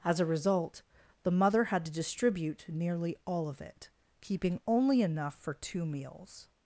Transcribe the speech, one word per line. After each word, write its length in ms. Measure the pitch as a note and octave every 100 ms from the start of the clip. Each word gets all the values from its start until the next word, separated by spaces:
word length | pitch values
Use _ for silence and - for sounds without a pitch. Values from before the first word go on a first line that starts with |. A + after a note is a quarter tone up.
As 160 | F3 E3+
a 60 |
result, 560 | E3 D#3+ F3 F#3 E3 - _ - - _
the 80 | F#3
mother 340 | F3+ G3 A3
had 200 | A3+ F#3+
to 60 | D#3+
distribute 720 | D#3 D#3+ - A#3+ F#3 D#3 D3 -
nearly 480 | D#3+ E3+ E3+ E3+ -
all 220 | - F3 D3+
of 140 | D3
it, 280 | - - - _ _ _
keeping 380 | - F#3+ F#3 F3 -
only 340 | A#3 C4+ C4
enough 340 | F#3+ D#3 D3
for 180 | - -
two 320 | C#3+ - F3+
meals. 640 | E3 C#3+ C3+ - - - - _